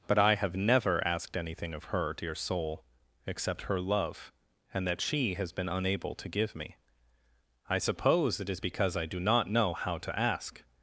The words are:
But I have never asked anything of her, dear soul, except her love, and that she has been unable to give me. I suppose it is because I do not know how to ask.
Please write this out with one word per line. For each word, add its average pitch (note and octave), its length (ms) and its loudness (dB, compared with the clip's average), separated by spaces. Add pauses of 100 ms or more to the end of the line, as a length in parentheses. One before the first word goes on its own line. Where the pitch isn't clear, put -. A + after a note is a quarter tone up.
But G2+ 100 4
I G#2 180 6
have F#2+ 200 -2
never G2 500 4
asked E2+ 320 -2
anything E2 360 -4
of D2+ 120 -8
her, E2 280 0
dear D#2+ 220 -4
soul, D#2+ 480 -2 (420)
except - 380 -4
her F#2+ 160 0
love, F#2 520 -2 (420)
and F#2 140 0
that F2 140 -2
she B2 340 0
has F2+ 160 -2
been F2+ 180 -2
unable F#2 460 0
to - 140 -10
give G#2 260 0
me. - 220 -10 (920)
I F#2+ 80 2
suppose C3 640 2
it F#2+ 100 -4
is F#2 100 -2
because F#2 400 0
I E2 80 0
do F2+ 140 -6
not G#2+ 300 2
know G#2 240 2
how E2+ 260 -4
to E2 200 -6
ask. - 440 -4 (200)